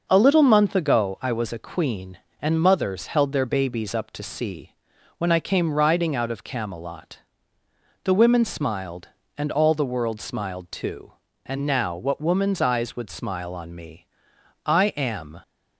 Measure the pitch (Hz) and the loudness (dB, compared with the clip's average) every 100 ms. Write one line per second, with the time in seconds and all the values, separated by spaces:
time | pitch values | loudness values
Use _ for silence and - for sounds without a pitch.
0 | _ 190 240 311 277 214 208 190 143 123 | _ 6 8 6 8 6 6 2 2 2
1 | 98 95 131 117 117 117 - - 151 101 | 2 -4 -4 -2 -2 -6 -6 -2 -2 -2
2 | 92 92 _ _ 156 160 175 185 110 95 | -8 -14 _ _ -2 2 4 4 0 -4
3 | - 156 143 139 127 139 135 117 107 113 | -2 0 2 0 0 0 0 -2 -2 -4
4 | - - 101 - 110 85 82 _ _ _ | -6 -12 -12 -6 -6 -6 -14 _ _ _
5 | _ _ 170 165 - 190 165 147 151 170 | _ _ 0 0 2 0 2 2 2 2
6 | 170 131 117 113 - 127 107 87 85 82 | 0 -2 -2 -6 -6 -6 -6 -8 -10 -12
7 | - - _ _ _ _ _ _ _ _ | -16 -20 _ _ _ _ _ _ _ _
8 | - 190 233 240 226 - 131 98 92 87 | 0 4 6 4 2 -2 -4 -2 -6 -10
9 | - _ _ - 147 147 156 151 135 123 | -14 _ _ -6 -4 2 2 2 0 0
10 | 117 110 - 117 101 92 90 - 107 78 | -2 -4 -6 -6 -6 -8 -10 -6 -6 -6
11 | - _ _ _ - 135 143 131 98 87 | -14 _ _ _ -10 -6 -2 0 -2 -2
12 | 120 139 156 185 196 196 135 120 120 - | -4 -2 0 0 0 0 0 0 -2 -6
13 | 113 - 110 90 90 90 85 85 82 82 | -10 -8 -6 -4 -6 -8 -10 -12 -14 -16
14 | _ _ _ _ _ _ - 165 202 - | _ _ _ _ _ _ -2 0 0 -2
15 | 131 104 76 85 - _ _ | -4 -4 -8 -16 -20 _ _